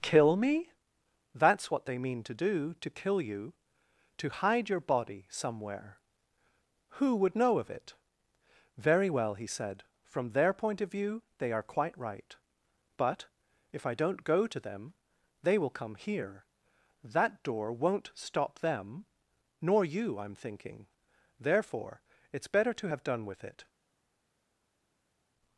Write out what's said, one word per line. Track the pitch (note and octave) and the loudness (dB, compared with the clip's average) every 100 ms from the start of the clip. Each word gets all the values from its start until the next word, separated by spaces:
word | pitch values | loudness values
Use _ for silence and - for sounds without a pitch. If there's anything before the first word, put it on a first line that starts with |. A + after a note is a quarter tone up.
"Kill | - D#3 D3 | 8 10 10
me?" | F3+ B3+ D4+ F4 _ _ _ _ _ _ | 6 2 0 -4 _ _ _ _ _ _
"That's | A#2 D#3+ G3+ - | 4 4 4 -2
what | D3 | -4
they | - B2+ | -2 -4
mean | B2+ B2 | -4 -4
to | A2 | -8
do, | A2 F#3 F#3 D3 | -2 0 0 -2
to | E3+ C#3+ | -6 -12
kill | - G3 G3 | -6 -2 -2
you... | A#2+ G2+ A#2 - _ _ _ _ _ - | -2 -6 -8 -14 _ _ _ _ _ -8
to | C#3+ | -8
hide | - G3 A#3+ G#3 | 0 2 2 0
your | F#3 | -4
body | - B2+ A2+ G2+ - | 2 2 2 -12 -12
somewhere... | - C3 A2+ G#2 G2+ G#2 - _ _ _ _ _ _ _ _ _ - | -8 -6 -6 -8 -8 -10 -20 _ _ _ _ _ _ _ _ _ -2
Who | C#4 A3+ | 0 2
would | F#3+ | 2
know | G#3+ B3 F#3 | 4 2 2
of | G#2 | -2
it?" | - - - _ _ _ _ _ _ _ - | -10 -14 -20 _ _ _ _ _ _ _ -2
"Very | D3+ E3+ G3 | 4 4 4
well," | C#3 A2 | 2 0
he | G2+ | -2
said, | A2+ - G#2+ G2 - _ | -8 -6 -6 -8 -16 _
"from | _ D3 B2 | _ -6 0
their | A2+ E3+ | 4 4
point | G3 A3 G3+ | 2 -2 -2
of | G3 | -4
view, | G3 G3+ A3+ _ _ | -2 -4 -6 _ _
they | B2 | -2
are | A2 | -2
quite | - - D#3+ - | -2 -2 -2 -4
right. | A#2 G2 _ - _ _ _ _ _ - | -8 -8 _ -20 _ _ _ _ _ 0
But, | B2+ - - _ _ _ _ | 0 0 -12 _ _ _ _
if | C#3+ | -8
I | C3 | -6
don't | A#2 D#3 F#3+ | 0 -2 -2
go | - E3+ A3 | 2 2 2
to | - | -4
them, | G2+ G2 B2 _ _ _ _ _ | -8 -12 -14 _ _ _ _ _
they | E3 G#3 | 0 2
will | C#3 | 0
come | - A2+ G#2 | -4 -10 -8
here. | - G3+ G2 G2 _ _ _ _ _ _ | -6 -4 -6 -12 _ _ _ _ _ _
That | A#2+ C3+ A3 G#3 | -2 2 2 0
door | - A2 G#2+ | -4 -2 -2
won't | A#2+ E3 G3+ - | 0 0 0 -6
stop | - - - C#3+ - | -16 -4 -2 -2 -2
them... | E3 B2+ G2 C#3 - _ _ _ _ _ | -2 -2 -6 -14 -16 _ _ _ _ _
Nor | D#3+ G#3 | 2 2
you, | F3 F3 A#3 G#2 | 2 -2 -4 -6
I'm | G2+ | -8
thinking. | G2 B2 G#2 - G#2+ G#2 _ _ _ _ _ | -10 -10 -10 -14 -16 -20 _ _ _ _ _
Therefore, | B2 G3 A3 A#2+ G#2 - _ _ _ | 0 0 0 -8 -8 -14 _ _ _
it's | C#3+ - | -10 0
better | G3+ A#3 | 2 2
to | G#3+ G3 | -2 -4
have | C#3+ | -4
done | - A#2+ | -2 -4
with | G#2 F#2+ | -6 -10
it." | - - - _ _ _ _ _ _ _ _ _ _ _ _ _ _ _ _ _ _ | -14 -16 -20 _ _ _ _ _ _ _ _ _ _ _ _ _ _ _ _ _ _